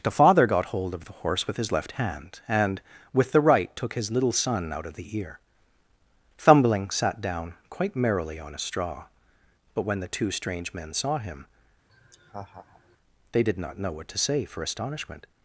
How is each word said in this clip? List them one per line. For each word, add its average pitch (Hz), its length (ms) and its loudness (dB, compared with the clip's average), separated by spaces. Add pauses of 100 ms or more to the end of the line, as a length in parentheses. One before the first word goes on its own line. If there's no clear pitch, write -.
The 107 80 2
father 156 360 8
got 92 180 2
hold 92 300 -4
of 85 100 -12
the - 60 -16
horse - 340 -2
with 110 120 -4
his 110 140 -2
left 78 220 -2
hand 80 540 -6
and 104 340 2 (320)
with 131 180 4
the 156 100 8
right 143 340 4
took - 180 -8
his 107 180 -6
little 127 200 2
son 95 420 0
out 78 140 -6
of 85 80 -12
the 90 200 -12
ear. 95 240 -6 (1000)
Thumbling 117 520 6
sat 107 320 -2
down 87 320 -6 (160)
quite - 260 -6
merrily 92 440 0
on 73 160 -12
a - 40 -10
straw, 85 460 -6 (680)
but 107 80 0
when 101 160 -2
the 92 80 -6
two 101 240 -2
strange 87 420 -6
men 80 200 -12
saw 143 260 -2
him, 80 260 -10 (1900)
they 117 100 4
did 104 160 0
not 78 200 -8
know 95 120 -4
what 80 180 -10
to - 80 -10
say 139 280 -2
for - 180 -10
astonishment. 110 640 -10 (180)